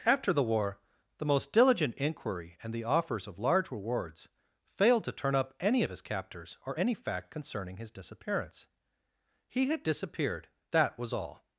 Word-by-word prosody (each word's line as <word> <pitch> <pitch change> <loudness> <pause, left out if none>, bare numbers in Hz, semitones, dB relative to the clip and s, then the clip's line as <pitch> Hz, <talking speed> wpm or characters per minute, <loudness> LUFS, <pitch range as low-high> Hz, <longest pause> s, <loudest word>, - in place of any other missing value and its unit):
After 265 -9 +5
the 145 -3 +4
war 105 -4 0 0.4
the 155 - -4
most 140 -1 +2
diligent 225 - +6
inquiry 90 - -4
and 115 0 -6
the 115 0 -3
offers 125 - +1
of 100 -3 -12
large 175 - +3
rewards 100 -7 -5 0.4
failed 230 +3 +5
to - - -4
turn 140 -1 -1
up 135 0 +1
any 220 +7 +4
of - - +1
his - - -8
captors - - -7
or - - -5
any 240 - +2
fact - - -5
concerning 105 - -7
his 115 0 -10
disappearance. 95 -6 -5 0.8
He 260 +1 +1
had 315 +1 -1
disappeared, 155 -2 -2 0.2
that - - +4
was 120 -1 -4
all." - - -5
135 Hz, 170 wpm, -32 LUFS, -, 0.8 s, diligent